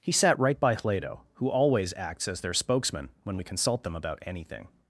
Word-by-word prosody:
He 175 - -2
sat 175 -2 +6
right 135 +2 +3
by 120 - +4
Hledo, 105 -3 -3 0.2
who 125 - -2
always 130 -9 +3
acts - - -5
as - - -5
their - - -4
spokesman 125 - 0 0.2
when 100 -2 -6
we 95 - -5
consult 110 +7 0
them 85 -1 -7
about 80 - -6
anything. 85 -2 -11
110 Hz, 210 wpm, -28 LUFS, 90-130 Hz, 0.2 s, sat